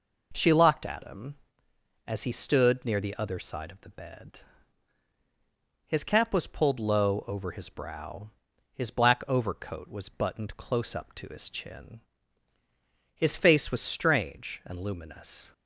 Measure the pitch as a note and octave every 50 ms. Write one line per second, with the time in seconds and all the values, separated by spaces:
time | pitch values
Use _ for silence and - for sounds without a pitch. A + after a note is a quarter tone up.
0 | _ _ _ _ _ _ - - - E3 D#3 D#3 E3 D#3+ D3 - - - C#2+ D2+
1 | - - - F#2+ A2 C#3 C#3+ - - _ _ _ _ _ _ _ _ _ _ _
2 | _ - A2+ G#2+ - B2+ A2+ - - - C#3+ C3+ B2+ A#2+ B2+ B2+ - B2 G#2+ G2+
3 | G2 G2+ G2 - G#2+ G2+ F#2+ E2+ - - - D#2+ D#2 E2 F#2 - - - - -
4 | F2 E2 - - - G#2 - - - - _ _ _ _ _ _ _ _ _ _
5 | _ _ _ _ _ _ _ _ _ _ _ _ _ _ _ _ _ _ D#3+ D3+
6 | - - G#3 G#3+ A3+ - - F3+ - - - - D#3+ C#3+ C3 B2 A2 G#2+ G#2 G#2
7 | G2+ G2+ G2 G#2 - - G2+ G2 G2 F#2 - G2+ G2 - _ - D#2+ D#2 D#2 D#2
8 | D2+ D#2 - - G#2 G#2+ _ _ _ _ _ _ _ _ _ - B2+ A2 - -
9 | A#2 A#2+ B2 - - - C3 B2+ A2+ G#2 - _ - - - D#2 - - - G#2
10 | G2 - _ _ G#2+ F#2 - - A2 G#2 - - - - B2+ A#2+ A2+ - - E2
11 | - _ - - - - D#2 - - - - - - - - D2+ - - A2+ A2+
12 | _ _ _ _ _ _ _ _ _ _ _ _ _ _ _ _ _ _ _ _
13 | _ _ _ _ E3 D3 - - - F3+ D#3+ D3 - - - - - - - -
14 | - E3 D3+ A#2+ F2 C#2+ - - - - - - _ - F#2 F2 F#2 G2+ G2 F2
15 | D#2+ D#2+ - - - - - - - - _ _ _